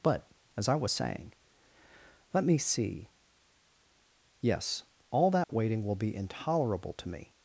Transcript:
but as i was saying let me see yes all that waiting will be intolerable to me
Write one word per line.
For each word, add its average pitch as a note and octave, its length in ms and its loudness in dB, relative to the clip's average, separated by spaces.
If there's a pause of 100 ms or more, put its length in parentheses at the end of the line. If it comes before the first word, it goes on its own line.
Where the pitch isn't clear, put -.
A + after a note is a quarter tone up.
but - 240 2 (300)
as G#2+ 100 0
i B2+ 80 4
was D3 160 0
saying - 440 -4 (1000)
let F#3+ 100 2
me D#3+ 140 6
see G#2+ 520 0 (1300)
yes - 440 0 (260)
all D#3+ 200 4
that F#3 240 0
waiting A2 300 0
will G#2 120 0
be G#2+ 180 -2
intolerable G#2+ 800 -2
to - 140 -12
me F2 240 -10 (120)